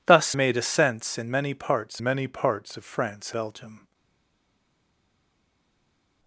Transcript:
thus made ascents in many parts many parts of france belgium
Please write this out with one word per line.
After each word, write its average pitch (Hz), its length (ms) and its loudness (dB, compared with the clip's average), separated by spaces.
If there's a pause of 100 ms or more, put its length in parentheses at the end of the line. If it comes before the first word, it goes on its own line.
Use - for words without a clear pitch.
thus 160 280 8
made 131 240 2
ascents 120 600 0
in 117 120 -8
many 139 240 -2
parts 117 480 -4
many 135 260 0
parts 113 500 -4
of 107 80 -16
france 104 480 -6
belgium 110 580 -10 (2500)